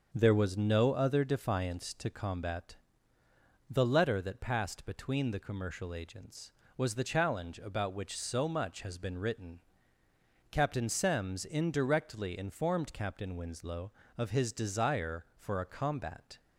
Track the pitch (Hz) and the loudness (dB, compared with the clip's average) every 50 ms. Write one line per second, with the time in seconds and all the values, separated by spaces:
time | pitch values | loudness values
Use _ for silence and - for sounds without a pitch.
0 | _ _ - 107 113 113 107 104 104 95 92 104 104 107 107 107 117 131 135 - | _ _ 2 6 8 8 8 8 4 4 2 0 2 4 6 6 6 6 4 2
1 | 135 135 139 143 143 131 139 131 - 123 104 92 92 90 87 87 - - - - | 2 2 4 2 2 2 0 -2 0 0 0 2 0 -2 -2 -4 -6 -10 -12 -6
2 | - 113 - - - 98 92 87 82 85 85 87 - - - - _ _ _ _ | -6 -8 -6 -4 -4 -4 -2 -2 -2 -2 -4 -4 -8 -12 -20 -20 _ _ _ _
3 | _ _ _ _ _ _ _ _ _ _ _ _ _ _ 110 131 127 120 131 160 | _ _ _ _ _ _ _ _ _ _ _ _ _ _ 2 4 4 6 6 6
4 | 180 156 107 95 90 95 95 - - - 127 113 101 92 - - - - 101 - | 6 4 2 0 0 -4 -6 -6 -4 -2 0 0 0 -2 -6 -10 -10 -10 -10 -8
5 | - - 135 139 139 123 101 98 - - 104 98 92 87 - - 92 87 85 85 | -4 -2 0 0 0 0 -2 -4 -6 -6 -6 -4 -4 -6 -6 -8 -8 -6 -6 -8
6 | 82 - - 98 - - - - - - _ _ _ - _ - 131 127 107 123 | -8 -10 -12 -18 -18 -16 -16 -18 -18 -18 _ _ _ -16 _ -2 0 0 0 0
7 | 123 - - 160 170 165 123 92 85 85 85 - - 107 98 107 101 95 95 101 | -2 2 4 4 4 4 2 -2 -4 -8 -10 -10 -12 -4 -2 0 0 0 -2 -4
8 | 95 - - - - - - 120 143 160 160 160 117 87 - - - 98 90 87 | -6 -6 -6 -6 -6 0 0 2 2 2 0 -2 -2 -4 -6 -8 -8 -8 -8 -4
9 | 92 95 90 90 98 117 - - 95 85 85 87 _ _ _ _ _ _ _ _ | -4 -4 -4 -2 -2 -2 -2 -4 -8 -14 -14 -16 _ _ _ _ _ _ _ _
10 | _ _ _ _ _ _ _ _ _ _ - 156 147 - - 127 117 110 - - | _ _ _ _ _ _ _ _ _ _ 2 2 2 4 2 0 0 0 0 2
11 | - 190 165 120 98 95 92 92 - - 160 151 165 170 143 147 135 127 151 160 | 2 2 2 2 0 -2 -4 -6 -6 -2 0 0 0 2 2 2 2 4 2 2
12 | - - - 107 104 92 87 90 98 101 - - 156 165 180 175 151 - - - | 0 -4 -8 -6 -4 -4 -4 -4 -6 -8 -4 -4 -2 0 0 0 -2 -4 -6 -4
13 | 110 98 - - 104 92 90 87 85 85 82 - - 85 85 85 90 98 _ - | -4 -4 -4 -4 -6 -6 -4 -4 -6 -6 -8 -8 -6 -6 -6 -6 -6 -8 _ -20
14 | - - _ - 117 104 107 135 127 113 - - 113 104 95 113 113 135 151 107 | -20 -16 _ -6 -4 0 2 0 0 0 -2 -2 -4 -2 0 0 2 2 2 0
15 | 82 80 82 85 - _ _ _ - - 104 92 90 - - - 139 147 151 127 | -2 -4 -4 -6 -10 _ _ _ -6 -4 -2 -2 -2 -4 -4 -4 -2 -2 -2 -4
16 | - 80 90 - _ _ - - _ _ _ | -6 -8 -10 -10 _ _ -20 -20 _ _ _